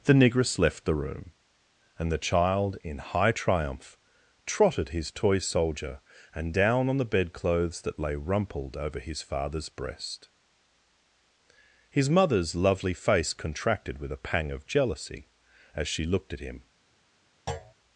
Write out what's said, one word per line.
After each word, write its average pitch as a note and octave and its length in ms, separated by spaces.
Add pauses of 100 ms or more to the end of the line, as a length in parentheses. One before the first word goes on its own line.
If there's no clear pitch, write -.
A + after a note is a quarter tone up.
The D3 80
negress B2+ 440
left E2 280
the E2 100
room, C#2 360 (680)
and E2 120
the D#2 60
child, F#2+ 680
in D2+ 140
high F#2 340
triumph, D#2 680 (500)
trotted D3+ 420
his E2 220
toy G2 260
soldier D#2+ 640 (340)
and D#2+ 200
down A#2+ 360
on C3+ 80
the C3+ 80
bedclothes F2 760
that - 180
lay D2 160
rumpled D2 600
over C#2+ 240
his D2+ 220
father's C#2+ 480
breast. - 600 (1600)
His C#3 200
mother's C#3+ 460
lovely F#2+ 380
face F2+ 400
contracted D#2 680
with C#2 120
a C#2 120
pang D#2+ 260
of C#2 160
jealousy F#2+ 600 (480)
as D2+ 120
she - 180
looked F2 280
at - 60
him. B1+ 240 (1300)